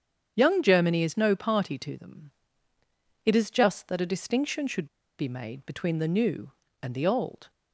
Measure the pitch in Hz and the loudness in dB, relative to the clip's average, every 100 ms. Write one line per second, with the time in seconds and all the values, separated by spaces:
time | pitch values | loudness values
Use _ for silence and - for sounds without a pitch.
0 | _ _ _ - 285 392 208 185 170 165 | _ _ _ 2 4 4 4 6 4 2
1 | 165 214 214 196 - 214 185 135 - 131 | 0 2 2 2 0 -2 -2 -6 -8 -12
2 | - - 147 _ _ _ _ _ _ _ | -14 -18 -20 _ _ _ _ _ _ _
3 | _ _ - 220 214 - 208 - - 180 | _ _ 2 2 0 2 2 2 -6 -4
4 | 180 185 - 240 285 - 277 - 147 _ | -2 -4 -2 -2 -2 -4 -4 -4 -8 _
5 | _ _ 139 127 113 135 - 147 175 160 | _ _ -6 -6 -10 -12 -12 -6 -2 0
6 | 160 185 233 117 131 _ _ _ 120 123 | 0 2 0 -2 -10 _ _ _ -8 -2
7 | 170 247 175 - - _ _ | 0 0 -4 -10 -20 _ _